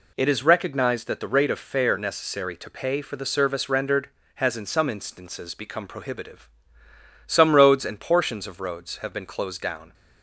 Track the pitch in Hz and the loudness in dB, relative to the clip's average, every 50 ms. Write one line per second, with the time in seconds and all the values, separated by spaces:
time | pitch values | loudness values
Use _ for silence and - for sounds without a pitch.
0 | _ _ _ - 131 143 139 120 131 156 170 175 - 165 135 139 127 123 123 117 | _ _ _ 0 2 2 2 2 6 6 6 6 4 -4 -2 0 2 2 2 0
1 | - - 110 - - 98 113 139 147 135 107 - - - - 135 127 120 104 95 | -2 -6 -6 -4 -4 2 2 2 2 2 -2 -4 -6 -4 -2 0 2 2 2 0
2 | 104 101 95 - - - - 101 92 92 87 - - 117 - - - 131 135 147 | -2 -6 -6 -6 -12 -8 -8 -6 -6 -6 -8 -10 -14 -16 -12 -8 -6 -4 -4 -4
3 | 139 - 143 127 135 - - 143 143 135 135 131 - - 135 135 135 135 139 139 | -6 -8 -10 -8 -6 -4 0 0 0 0 0 -4 -2 0 0 0 2 2 0 0
4 | 135 - _ _ _ _ _ - 135 127 117 117 104 - - 160 160 139 110 101 | 0 -4 _ _ _ _ _ -2 -2 -2 -2 -4 -8 -2 0 0 0 0 -4 -6
5 | - - - - 92 87 - - 90 85 - - 110 - - 113 104 90 - 101 | -10 -12 -14 -14 -16 -14 -12 -12 -12 -12 -12 -12 -12 -10 -10 -10 -10 -10 -12 -12
6 | - 139 127 107 - - - - - - _ _ _ _ - - - - - - | -8 -8 -8 -8 -10 -12 -14 -20 -20 -20 _ _ _ _ -20 -20 -20 -20 -20 -20
7 | - - - - - - - - 160 160 151 143 139 139 139 135 - - 139 - | -20 -20 -20 -20 -10 0 4 4 6 8 10 10 10 10 8 6 2 -8 -8 -8
8 | - - 170 175 156 - 123 104 90 104 87 92 95 90 87 87 87 - - - | 0 2 2 2 2 0 -6 -6 -8 -10 -10 -6 -6 -6 -6 -8 -10 -14 -12 -8
9 | - 104 92 107 95 - - - 101 95 90 - - 92 82 80 80 85 - _ | -8 -8 -6 -8 -10 -8 -6 -6 -6 -4 -6 -6 -6 -6 -6 -8 -14 -20 -20 _
10 | _ _ _ _ | _ _ _ _